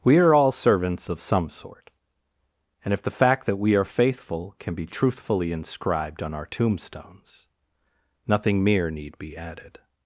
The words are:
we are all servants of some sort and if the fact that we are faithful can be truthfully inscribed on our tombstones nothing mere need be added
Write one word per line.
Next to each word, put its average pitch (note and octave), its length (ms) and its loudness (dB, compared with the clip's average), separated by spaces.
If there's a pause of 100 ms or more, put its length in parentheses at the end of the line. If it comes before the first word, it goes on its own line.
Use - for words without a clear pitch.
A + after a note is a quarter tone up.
we C3+ 140 6
are E3+ 160 6
all C#3 180 6
servants F2+ 580 0
of E2+ 100 -4
some F2+ 300 0
sort - 420 -20 (920)
and G2+ 100 0
if G2+ 80 -2
the - 100 -4
fact C3 340 2
that G2+ 120 -2
we G#2 180 2
are G2 100 2
faithful G2 720 -2
can - 160 -8
be E2+ 120 -6
truthfully F#2+ 680 -2
inscribed D#2+ 720 -6
on D#2 100 -6
our D2+ 120 -8
tombstones - 1000 -6 (800)
nothing G#2 360 0
mere G2 260 2
need D2+ 280 -10
be D2+ 180 -12
added E2 440 -16 (260)